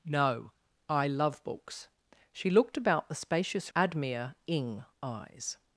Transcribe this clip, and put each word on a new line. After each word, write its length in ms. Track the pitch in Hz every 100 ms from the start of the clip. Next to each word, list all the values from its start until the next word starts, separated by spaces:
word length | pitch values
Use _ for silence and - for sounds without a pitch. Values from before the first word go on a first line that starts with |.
"No, 460 | 165 147 139 117 113 _ _ _ -
I 180 | 151 143
love 380 | 139 151 143
books." 460 | - - - - - _ _ - _
She 180 | - 190
looked 280 | 196 262 -
about 320 | 226 156 -
the 40 |
spacious 600 | 156 - 170 185 196 -
admir 640 | 170 185 160 135 120 123 - -
ing 380 | 165 123 104 120 _
eyes. 540 | 135 110 - - - - _